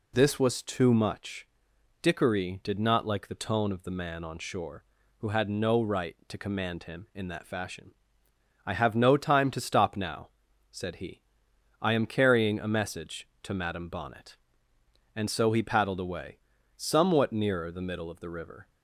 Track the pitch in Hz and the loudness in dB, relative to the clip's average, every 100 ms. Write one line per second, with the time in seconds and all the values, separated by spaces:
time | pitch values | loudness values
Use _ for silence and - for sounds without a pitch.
0 | _ 120 143 - 127 - - - 127 113 | _ 4 4 4 0 0 -10 4 6 6
1 | 104 85 - - - _ _ _ _ _ | 2 -2 -12 -16 -18 _ _ _ _ _
2 | 165 170 139 104 90 95 - 101 110 113 | -2 2 2 2 0 -6 -6 0 2 2
3 | 107 101 - 101 - 110 104 92 - 92 | 2 -4 -6 -12 -2 0 0 -2 -6 -8
4 | 87 82 82 80 - 98 80 73 _ _ | -8 -8 -10 -12 -10 -8 -10 -12 _ _
5 | _ _ 113 110 101 104 110 117 107 98 | _ _ -4 -2 -2 0 2 2 2 -2
6 | 87 - _ 107 101 98 90 85 - 82 | -4 -10 _ -10 -6 -4 -4 -8 -12 -16
7 | 107 98 92 80 - 92 92 - - _ | -16 -10 -8 -10 -10 -10 -10 -12 -18 _
8 | _ _ _ _ _ _ - 101 117 113 | _ _ _ _ _ _ -6 2 2 4
9 | 123 143 - 139 139 123 - 120 101 101 | 4 4 4 2 2 -2 0 2 2 0
10 | 92 - - _ _ _ _ - 92 80 | -6 -8 -16 _ _ _ _ -10 -10 -8
11 | 90 - _ _ _ _ _ _ 107 113 | -14 -14 _ _ _ _ _ _ 0 2
12 | 110 - 131 120 107 104 107 107 104 - | 0 4 6 6 4 0 0 0 -2 -6
13 | 80 - - _ - 95 87 87 87 87 | -12 -14 -16 _ -8 -4 -4 -6 -8 -10
14 | 71 - - - _ _ _ _ _ _ | -10 -14 -20 -20 _ _ _ _ _ _
15 | _ 110 104 - 113 113 104 110 98 92 | _ -6 -4 0 2 2 2 2 2 -2
16 | 90 85 67 - _ _ _ _ - 156 | -6 -8 -10 -18 _ _ _ _ 0 2
17 | 185 156 123 110 104 92 82 90 90 87 | 4 4 2 2 0 -2 -6 -8 -8 -6
18 | 82 82 85 85 80 - - _ | -8 -10 -10 -10 -12 -16 -20 _